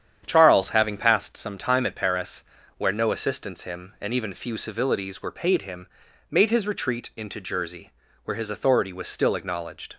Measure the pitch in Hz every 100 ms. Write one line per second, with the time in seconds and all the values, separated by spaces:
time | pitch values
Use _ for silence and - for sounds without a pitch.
0 | _ _ - 160 160 104 95 110 107 101
1 | 117 107 - - 110 98 - 127 113 -
2 | 95 92 90 - _ _ _ _ 101 104
3 | 113 95 139 - 101 90 92 87 92 _
4 | 104 123 110 90 120 110 - 104 131 107
5 | 95 95 92 - 175 190 95 90 90 _
6 | _ _ _ 160 214 233 196 202 - 117
7 | - - 107 107 92 95 85 87 - _
8 | _ _ - 107 104 104 139 123 95 90
9 | - - 127 95 95 87 82 82 -